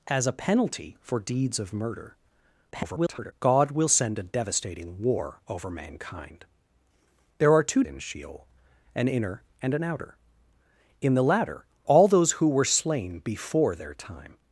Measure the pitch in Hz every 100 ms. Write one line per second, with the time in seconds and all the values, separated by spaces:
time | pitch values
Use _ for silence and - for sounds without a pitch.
0 | - 135 123 - - 220 220 - 78 -
1 | - 120 98 127 131 110 101 104 113 87
2 | - _ _ _ _ _ _ - 117 156
3 | 170 - 95 _ 131 131 143 143 160 -
4 | 117 107 92 123 101 - 101 85 85 92
5 | 117 104 71 - - 92 95 85 73 69
6 | - 78 73 80 - _ _ _ _ _
7 | _ _ _ _ 151 156 151 269 147 69
8 | - 76 71 71 _ _ _ _ _ -
9 | 123 127 104 104 _ _ 131 147 170 156
10 | - _ _ _ _ _ _ _ _ _
11 | 139 127 131 202 - - _ _ - 147
12 | 196 190 165 - 156 135 131 - 165 147
13 | 90 87 117 101 - 160 135 82 - -
14 | - 104 76 - _